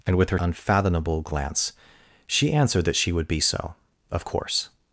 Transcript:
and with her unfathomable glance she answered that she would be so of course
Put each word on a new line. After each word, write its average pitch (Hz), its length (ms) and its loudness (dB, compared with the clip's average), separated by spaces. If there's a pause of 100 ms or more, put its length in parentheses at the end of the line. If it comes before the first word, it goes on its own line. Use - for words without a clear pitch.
and 92 100 2
with 92 160 4
her 90 80 0
unfathomable 85 840 0
glance 71 500 -4 (540)
she 151 280 0
answered 110 320 2
that - 100 0
she - 160 0
would 82 160 -2
be 82 100 -2
so - 360 -4 (360)
of - 140 -4
course - 460 -6 (240)